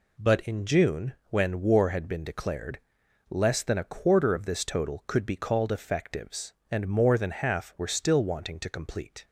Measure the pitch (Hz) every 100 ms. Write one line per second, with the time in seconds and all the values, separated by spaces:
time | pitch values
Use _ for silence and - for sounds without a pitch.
0 | _ - 110 110 - 107 101 151 143 78
1 | 120 - _ 104 92 90 101 110 95 90
2 | 82 85 78 - - 73 55 - _ _
3 | _ _ _ 90 107 123 - 101 - -
4 | 175 190 131 85 101 87 - 90 76 71
5 | - 127 101 95 - 113 110 104 - 90
6 | - - 53 - - _ _ 110 98 104
7 | 123 120 98 - 135 87 - - 87 -
8 | - 156 98 80 - 80 92 - 78 -
9 | - - -